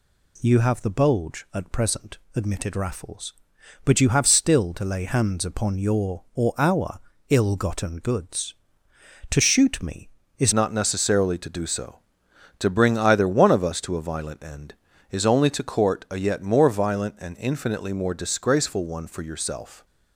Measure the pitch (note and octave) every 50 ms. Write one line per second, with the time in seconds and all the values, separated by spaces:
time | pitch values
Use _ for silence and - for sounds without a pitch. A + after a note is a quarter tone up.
0 | _ _ _ _ _ _ _ - - A#2+ A#2+ A#2 A#2 B2+ A#2+ - - A2+ F#2+ -
1 | C#3 D3 C3+ F#2+ D#2+ - - - - _ - G2+ F#2 - - - A2+ G2+ - -
2 | - G#2+ - - _ _ - A#2+ G#2 G#2 G2 - - G#2 F#2 G2 F#2+ F#2 - -
3 | - - E2+ - - - _ _ _ _ _ _ - - - _ - - C3+ -
4 | C3 A#2+ G#2+ C#3+ C3 - - - - E3 D#3+ C3+ G2 E2+ E2+ - G2+ F#2+ F#2+ F#2+
5 | F#2 - - B2 A2+ G2+ F#2+ E2+ F#2+ F2+ - - A2+ G#2 G2 F#2+ G2 G#2 G#2+ G#2+
6 | G2+ F#2+ F2+ F2 _ _ _ B2 A#2+ A#2 - - C#3 E3+ F#3+ D#3+ F#2+ - - -
7 | - _ _ _ _ _ D3 B2 A2 G2+ G2+ F#2 - F2+ - - - F2 E2+ E2+
8 | - A#2+ B2 G2+ E2+ - - - - - - _ _ _ _ _ _ _ _ _
9 | - - - - - - - - - - - - C4+ C4 - - F#2+ D#2+ D2 -
10 | - - - _ _ _ _ _ C#3 A2+ G#2+ A2 A2 - - G#2+ G2+ - - F#2+
11 | - - G#2 G2+ G2 F#2 F2+ F2 - E2 E2 F2 E2 - - - B1+ - - _
12 | _ _ _ _ _ _ _ _ - - _ _ - G2+ F2+ G#2+ A#2 A#2 A#2 A2+
13 | A2 A2 A2 G2+ G2 F#2 F2+ B2 F3+ G#3 D3+ G2+ F2+ E2+ D#2+ - - - F2+ E2
14 | D#2 E2+ D#2+ D#2 D2+ D2+ D2+ - - D#2+ D2 C#2+ D2+ D#2 - _ _ _ _ _
15 | _ _ - G2 G2 A2 A#2 C3+ D3 C#3+ C#3+ - C3 - - - G#2+ F#2+ F#2 -
16 | - _ F#2+ F#2+ F#2+ G2+ F#2+ - F#2+ G2 A2 C3+ D#3 C#3 G#2 G2+ G2+ G#2 G2+ G2+
17 | G2+ G#2+ - - - E2+ E2+ - A2 B2 D3+ - - A#2+ G#2+ - F#2+ G2 G2 F#2+
18 | F#2 F#2 F2+ E2 F2 - - - - B2 C3+ D3+ C#3+ - - G2+ F2 E2 E2 D#2+
19 | E2 D#2+ - - E2+ D#2+ D#2+ - - - D2+ A#1 - - - - _ _ _ _
20 | _ _ _